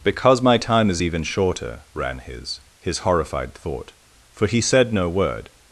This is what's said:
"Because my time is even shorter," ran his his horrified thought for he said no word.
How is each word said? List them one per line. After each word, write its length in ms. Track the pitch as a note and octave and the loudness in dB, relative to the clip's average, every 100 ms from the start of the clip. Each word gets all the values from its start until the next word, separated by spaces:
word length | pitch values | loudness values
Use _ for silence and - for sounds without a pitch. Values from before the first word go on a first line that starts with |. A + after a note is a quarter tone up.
"Because 380 | G#2 - B2+ B2+ | -2 2 4 4
my 160 | B2+ A#2 | 4 2
time 320 | - A2+ A2 | 2 2 2
is 140 | F2 | 0
even 220 | E2+ E2 | -2 -2
shorter," 600 | D#2 - F#2 E2+ A#1+ A#1 - | -4 -2 -2 -2 -8 -12 -12
ran 260 | D#2 C2 B1+ | -6 -6 -6
his 420 | - B1+ C2+ - - _ | -12 -14 -12 -14 -16 _
his 220 | F#2 E2+ | -8 -4
horrified 540 | F#2 F2 D2+ C#2+ B1+ | 0 0 0 -6 -8
thought 380 | - F2 C2 - _ _ _ _ | -10 -10 -8 -12 _ _ _ _
for 140 | - G#2+ | -4 0
he 140 | A#2+ | 0
said 340 | A2 C3 B2 | 4 2 4
no 140 | G#2 F2 | 2 0
word. 420 | F2+ E2 A1 - _ _ | 0 0 -2 -12 _ _